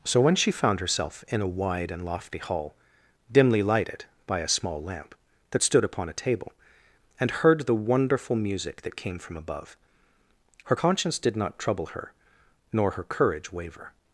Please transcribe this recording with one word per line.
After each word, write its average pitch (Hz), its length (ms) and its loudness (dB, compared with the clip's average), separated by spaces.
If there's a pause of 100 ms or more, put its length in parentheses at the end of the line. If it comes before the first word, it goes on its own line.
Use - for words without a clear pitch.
So, - 160 2
when 151 160 6
she - 160 2
found 104 280 0
herself 87 480 -4
in 110 140 -2
a 98 60 0
wide 90 440 -2
and 87 120 -8
lofty 85 360 -6
hall, 78 360 -6 (560)
dimly 120 300 6
lighted 104 440 0 (200)
by 92 140 -2
a 80 80 -4
small 82 340 -2
lamp 82 320 -10 (380)
that - 100 0
stood - 220 6
upon 92 260 -4
a - 100 -10
table, - 340 -4 (680)
and 127 100 0
heard 160 380 4
the 120 80 2
wonderful 123 640 0
music 98 480 -4
that - 140 -8
came 90 220 -8
from 85 180 -12
above, 80 400 -10 (920)
her 127 100 4
conscience 175 440 2
did 110 200 0
not 101 220 -2
trouble 95 280 -2
her - 240 -12 (600)
nor 104 180 2
her 90 140 -10
courage 90 480 0
waver. 85 400 -10 (200)